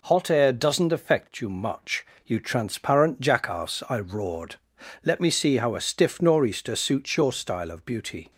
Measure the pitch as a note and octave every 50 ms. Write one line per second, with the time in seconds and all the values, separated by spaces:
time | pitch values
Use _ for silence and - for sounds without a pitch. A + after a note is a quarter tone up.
0 | _ - E3 F#3 - - E3 D3 C#3+ C3+ C3 A#2 D3+ D3+ C#3+ - F3+ E3 E3 D3
1 | - - C#3+ - - _ - - B2 G2+ F#2+ F#2 G#2 F2 E2 - _ - - -
2 | - - - _ _ - A#2 G#2+ - - - B2+ A2 - - - - - C#3 C#3+
3 | D3+ E3 - - C3 D3 C3 - - - F2+ F2 E2 - - - - - C3+ A2
4 | G2+ F2 G2 G#2+ G#2 F2+ E2+ E2 E2 - - _ _ _ _ _ - - - -
5 | _ D3+ E3+ - F3 E3 - - - D3+ C3+ A#2 A#2 A#2+ G#2 E2+ - - - -
6 | F3 - - - E3+ E3+ D#3+ D#3 C#3 A2 F#2 - - - A2 - - - C#3+ C3+
7 | C3+ - - - D3 C3 A#2+ - - - G2 F2+ F2 E2 E2+ E2+ _ - A#2+ A2
8 | - - - E2+ D#2 - _